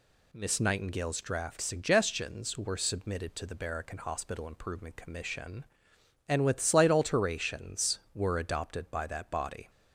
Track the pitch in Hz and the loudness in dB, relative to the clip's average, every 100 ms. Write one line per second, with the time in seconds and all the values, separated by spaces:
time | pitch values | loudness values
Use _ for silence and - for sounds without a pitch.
0 | _ _ _ 113 101 - 107 98 98 90 | _ _ _ -6 -2 2 4 2 0 -2
1 | 85 82 - 85 82 - - 90 90 196 | -2 -4 -2 -2 -2 -6 -6 -4 4 4
2 | - - 85 104 110 - 95 92 - 95 | 4 -4 -6 -6 -6 -6 -4 -2 -2 -2
3 | 101 95 85 - 90 87 85 82 - 92 | -4 -6 -6 -8 -10 -6 -4 -4 -6 -8
4 | - 80 - 90 80 80 - 82 82 - | -6 -6 -6 -6 -6 -8 -8 -8 -10 -12
5 | - 82 - - 82 101 - _ _ _ | -10 -8 -6 -8 -8 -12 -14 _ _ _
6 | _ _ - 143 139 127 - 160 165 156 | _ _ 0 4 4 4 6 8 8 6
7 | 151 131 95 82 - 87 90 95 - - | 4 2 2 0 -4 -6 -10 -2 0 0
8 | _ 101 98 85 82 78 85 85 85 80 | _ -2 0 2 0 -2 -2 -6 -4 -4
9 | 78 76 - 80 69 - - _ _ | -4 -6 -2 -2 -2 -6 -16 _ _